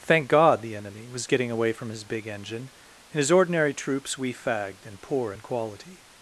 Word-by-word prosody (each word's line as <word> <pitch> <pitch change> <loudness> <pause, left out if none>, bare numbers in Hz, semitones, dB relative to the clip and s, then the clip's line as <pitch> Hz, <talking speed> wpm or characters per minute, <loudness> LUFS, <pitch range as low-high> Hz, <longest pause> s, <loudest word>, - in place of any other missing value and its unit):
Thank 160 -6 +4
God, 150 -6 +7
the 115 -1 -9
enemy 105 +2 -13
was 125 -1 -7
getting 125 -4 +1
away 115 0 0
from 115 +1 -11
his 110 0 -10
big 110 +1 -7
engine, 110 +4 -10 0.4
and 155 - -5
his 145 +4 +4
ordinary 175 -6 +5
troops 135 0 -4
we 130 -2 -4
fagged 100 -5 -5
and 100 -3 -17
poor 130 -8 -3
in 100 +2 -14
quality. 120 - -8
120 Hz, 205 wpm, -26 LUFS, 110-140 Hz, 0.4 s, God